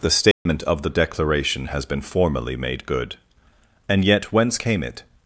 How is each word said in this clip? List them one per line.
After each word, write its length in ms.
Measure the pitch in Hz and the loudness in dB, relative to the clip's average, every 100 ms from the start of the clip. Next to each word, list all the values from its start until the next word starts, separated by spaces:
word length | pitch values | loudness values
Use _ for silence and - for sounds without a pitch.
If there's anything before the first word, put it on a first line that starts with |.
The 80 | 82 | 0
statement 540 | - 107 - 85 76 | 4 4 2 0 -2
of 180 | - 82 | 0 -2
the 80 | 78 | 0
Declaration 760 | - 80 - 78 76 69 - | 0 0 0 0 0 0 -4
has 200 | 64 71 | -6 -6
been 140 | 65 69 | -4 -6
formally 560 | 69 95 87 65 60 | -2 0 2 0 -4
made 300 | 64 62 64 | -6 -6 -6
good; 320 | - 65 57 - _ _ _ _ _ _ - | -4 -6 -6 -12 _ _ _ _ _ _ 0
and 160 | 98 | 2
yet, 260 | 95 104 - | 6 4 4
whence 260 | 110 120 | 2 2
came 280 | 113 120 104 | -2 -2 -2
it? 200 | 62 - - _ | -4 -10 -20 _